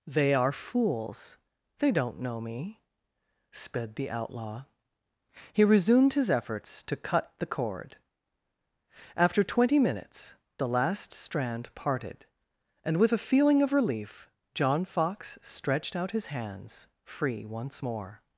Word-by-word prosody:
"They 145 -2 +3
are 130 0 +4
fools! 170 - -3 0.4
They 290 -1 +4
don't 120 - -1
know 120 -3 -5
me!" 130 - -8 0.7
sped 115 -3 -6
the 135 -1 -4
outlaw. 115 0 -7 0.9
He 210 - +6
resumed 230 +6 +7
his 280 -4 +1
efforts 110 -3 -2
to - - -3
cut - - -1
the - - -2
cord. - - -5 1.2
After 175 +4 +4
twenty 245 +8 +4
minutes 260 - -2 0.2
the 135 - -1
last 125 +12 0
strand 120 -6 -4
parted, 130 -5 -4 0.6
and 160 +1 0
with 225 +4 +5
a - - +4
feeling 280 +5 +5
of 280 0 +2
relief 115 - -1 0.3
John 140 +7 +2
Fox 180 +1 -3
stretched 145 +6 -3
out 180 +1 -3
his 225 -2 -2
hands, 110 -8 -9 0.2
free 120 -7 -4
once 115 +6 -8
more. 105 -5 -7
140 Hz, 130 wpm, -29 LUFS, -, 1.2 s, resumed